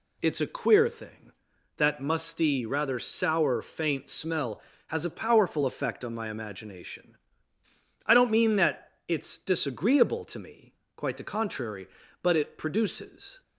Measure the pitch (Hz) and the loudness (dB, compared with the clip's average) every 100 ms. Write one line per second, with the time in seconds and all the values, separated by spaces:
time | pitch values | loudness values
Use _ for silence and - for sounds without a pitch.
0 | _ _ 160 - 151 - 226 202 123 - | _ _ -2 0 -4 -2 4 6 6 -2
1 | 98 - - _ _ _ _ - 151 143 | -16 -18 -20 _ _ _ _ 0 0 0
2 | 139 160 - - 156 135 113 139 143 123 | -2 -2 -2 0 0 0 -2 -2 -2 -4
3 | - - 175 165 147 120 - - 156 139 | -2 0 0 2 2 0 -4 -4 -2 -2
4 | - - 160 160 127 104 - _ _ 160 | -2 -2 0 -2 -2 -6 -14 _ _ -4
5 | 156 - 226 233 185 156 135 - 127 - | -4 -4 2 4 4 0 -2 -2 -6 -4
6 | 120 113 110 107 107 98 110 92 82 - | -6 -6 -6 -6 -8 -10 -12 -12 -14 -14
7 | 76 _ _ _ _ _ _ _ _ _ | -18 _ _ _ _ _ _ _ _ _
8 | - 240 247 220 226 208 165 - - _ | 2 4 6 4 4 4 2 0 -16 _
9 | - 165 - - - 175 143 113 196 285 | -4 -4 -4 -8 0 0 0 0 2 4
10 | 170 110 90 117 87 73 - _ _ - | 4 2 -6 -10 -12 -18 -20 _ _ -6
11 | 143 127 - 208 220 - 117 98 95 - | -6 -6 -6 -4 -2 -4 -6 -6 -12 -18
12 | - _ 180 165 147 - 156 165 214 - | -20 _ 0 0 0 -6 -2 0 0 -2
13 | - - - - _ | -8 -14 -16 -16 _